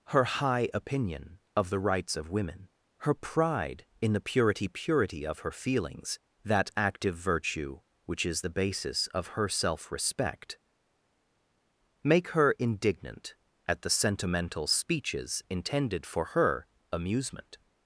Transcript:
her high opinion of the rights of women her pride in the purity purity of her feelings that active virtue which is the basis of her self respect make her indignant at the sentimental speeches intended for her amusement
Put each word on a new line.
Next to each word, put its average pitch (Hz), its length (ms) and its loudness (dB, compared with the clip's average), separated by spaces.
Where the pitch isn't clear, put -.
her 135 200 6
high 123 480 2
opinion 95 640 -4
of 95 140 2
the 98 100 0
rights 95 380 0
of 80 140 -6
women 95 380 -4
her 147 140 2
pride 135 720 -2
in 110 120 2
the 101 80 2
purity 107 460 2
purity 92 580 0
of 78 140 -4
her 82 120 -4
feelings 104 680 -4
that 104 320 2
active 101 400 0
virtue 82 640 -2
which 85 200 -2
is 85 160 -2
the 90 100 -4
basis 95 580 -2
of - 320 -6
her 107 80 2
self - 440 -2
respect - 680 -4
make 170 260 4
her 147 240 4
indignant 101 840 -2
at 87 140 0
the 90 80 -2
sentimental 87 760 0
speeches - 840 -2
intended 98 560 -2
for - 220 -2
her 95 400 0
amusement 95 680 -4